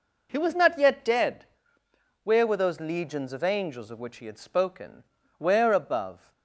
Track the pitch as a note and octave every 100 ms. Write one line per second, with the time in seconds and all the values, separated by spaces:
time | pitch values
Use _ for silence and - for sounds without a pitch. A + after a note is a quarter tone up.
0 | _ _ _ C#4 E4+ F4 E4+ E4+ C#4 C4
1 | - A#3+ F3+ - - _ _ _ _ _
2 | _ _ - A3+ A#3 G3 F#3 D#3 D#3+ E3+
3 | D#3 D3 C3 C3 E3+ G#3 F#3 B2 G#2+ A2+
4 | A#2+ - A2+ G#2+ - F3+ F#3 - F#2 B2
5 | _ _ _ _ D#3+ G#3 A#3 G3 C#3 B2
6 | F#2+ F2+ _ _